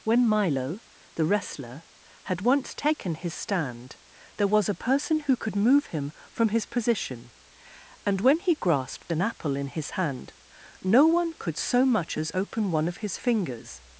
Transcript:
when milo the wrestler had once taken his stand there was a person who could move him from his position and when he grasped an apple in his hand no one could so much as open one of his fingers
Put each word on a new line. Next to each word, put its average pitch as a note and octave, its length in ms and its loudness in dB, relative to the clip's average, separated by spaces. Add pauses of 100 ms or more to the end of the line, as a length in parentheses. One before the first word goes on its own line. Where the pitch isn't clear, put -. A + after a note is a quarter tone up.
when A#3+ 240 4
milo F3+ 520 0 (360)
the D#3+ 100 2
wrestler D#3 580 -4 (400)
had F3+ 180 -4
once B3+ 320 0
taken C#4 420 -2
his E3+ 180 -6
stand B2+ 640 -6 (400)
there G#3 100 0
was G#3 200 2
a G3+ 80 0
person C#4+ 460 0
who C4 160 2
could G3 180 -6
move A#3+ 320 4
him D3 240 -4 (200)
from A3+ 180 0
his G#3+ 160 0
position B2+ 640 -4 (760)
and G3 160 0
when C4+ 180 4
he E4+ 160 2
grasped C#3+ 580 -2
an D#3+ 100 2
apple E3+ 360 -2
in C#3 120 -2
his - 240 -6
hand C3+ 420 -4 (480)
no A#3 240 6
one E4+ 260 2
could - 240 -6
so - 280 0
much A3+ 320 0
as D#3 180 -4
open G3 380 -2
one D#3+ 160 2
of F3 100 -6
his - 200 -6
fingers D#3 640 -2 (180)